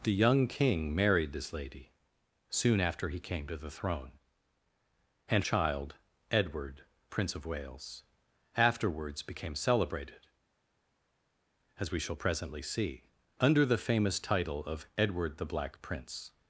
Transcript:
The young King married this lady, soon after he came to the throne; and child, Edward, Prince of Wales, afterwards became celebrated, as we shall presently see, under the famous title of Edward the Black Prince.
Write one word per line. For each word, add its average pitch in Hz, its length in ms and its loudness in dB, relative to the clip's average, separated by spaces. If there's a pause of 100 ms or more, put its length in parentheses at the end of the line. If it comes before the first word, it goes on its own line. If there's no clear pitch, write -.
The 107 100 2
young 120 340 6
King 82 480 0
married 90 360 4
this 71 220 -8
lady, 69 380 -10 (580)
soon 110 320 4
after 87 280 0
he 78 100 -4
came 80 280 -6
to 82 100 -6
the 73 120 -10
throne; 73 440 -4 (1160)
and 101 140 4
child, 73 500 0 (380)
Edward, 73 540 -2 (260)
Prince 95 240 -2
of 80 100 -10
Wales, 71 580 -10 (540)
afterwards 80 640 0
became - 340 -8
celebrated, 78 680 0 (1600)
as 95 120 -2
we 87 80 -2
shall 80 160 -4
presently 76 480 -4
see, 80 400 -4 (360)
under 147 240 6
the 120 140 4
famous 107 400 2
title 80 480 0
of 80 220 -6 (100)
Edward 87 400 0
the 85 80 -4
Black 73 380 -6
Prince. - 480 -10 (180)